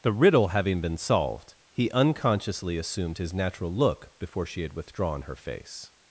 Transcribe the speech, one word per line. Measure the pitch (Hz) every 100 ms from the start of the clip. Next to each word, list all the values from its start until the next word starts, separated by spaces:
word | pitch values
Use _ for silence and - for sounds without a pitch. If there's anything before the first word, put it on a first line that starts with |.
The | 120
riddle | 104 180 147 98
having | 101 95 90
been | 85 82
solved, | - 107 69 55 - - _
he | - 120
unconsciously | 127 147 151 127 104 - 92 90 85
assumed | 80 - 87 82
his | 85
natural | 92 92 - 87
look | 95 135 69 - _
before | 87 95 85
she | -
had | 78
withdrawn | 76 - - 87 71
her | 69
face. | 65 - 57 - - - _ _